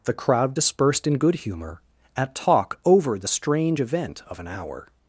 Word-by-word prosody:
The -, -, -1 dB
crowd 130 Hz, +2 st, 0 dB
dispersed 145 Hz, -1 st, +1 dB
in 145 Hz, -1 st, +1 dB
good 160 Hz, +5 st, +2 dB
humor, 85 Hz, -, -11 dB, 0.3 s
at 130 Hz, +1 st, -4 dB
talk 170 Hz, -3 st, +1 dB
over 170 Hz, -, +4 dB
the 100 Hz, +1 st, -5 dB
strange 155 Hz, +5 st, 0 dB
event 150 Hz, +5 st, -5 dB
of -, -, -15 dB
an 85 Hz, -, -13 dB
hour. 90 Hz, 0 st, -12 dB
135 Hz, 175 wpm, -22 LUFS, 105-160 Hz, 0.3 s, over